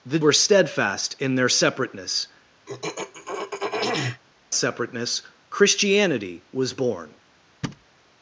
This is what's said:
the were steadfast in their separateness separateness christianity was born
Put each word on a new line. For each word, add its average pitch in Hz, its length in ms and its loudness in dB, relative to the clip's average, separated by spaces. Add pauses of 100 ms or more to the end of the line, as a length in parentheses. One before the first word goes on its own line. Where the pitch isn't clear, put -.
the 143 160 0
were 151 100 6
steadfast 143 880 2
in 131 160 0
their 127 140 4
separateness 120 760 -2 (2250)
separateness 120 680 -4 (300)
christianity 190 1000 2
was 131 220 -2
born 98 380 -4 (1120)